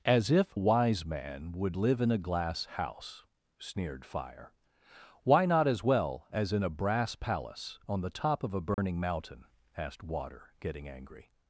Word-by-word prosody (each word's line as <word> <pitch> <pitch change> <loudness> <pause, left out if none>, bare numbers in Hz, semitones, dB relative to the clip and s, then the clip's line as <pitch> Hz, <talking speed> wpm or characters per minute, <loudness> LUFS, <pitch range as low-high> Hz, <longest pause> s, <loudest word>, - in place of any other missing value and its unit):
"As 120 +1 +5
if 190 +4 +5
Wise 110 -2 +4
Man 80 0 -7
would 95 0 -3
live 120 +6 +3
in 120 - +4
a 115 - +3
glass 85 -2 -2
house," - - -7 0.4
sneered 75 -9 -7
Fire." - - -9 0.7
Why 145 +8 +8
not 160 -4 +5
as 120 -4 +1
well 115 - +2
as 105 -3 -1
in 105 -2 +2
a 90 - 0
brass 105 +8 0
palace - - -5
on 100 -2 -2
the 90 - -4
top 150 -2 -1
of 105 -7 -3
a 95 - -1
burning 95 0 -1
mountain?" 90 -2 -4 0.3
asked - - -8
Water, - - -8
getting 75 -2 -7
angry. 65 -1 -16
100 Hz, 165 wpm, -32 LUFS, 85-120 Hz, 0.7 s, Why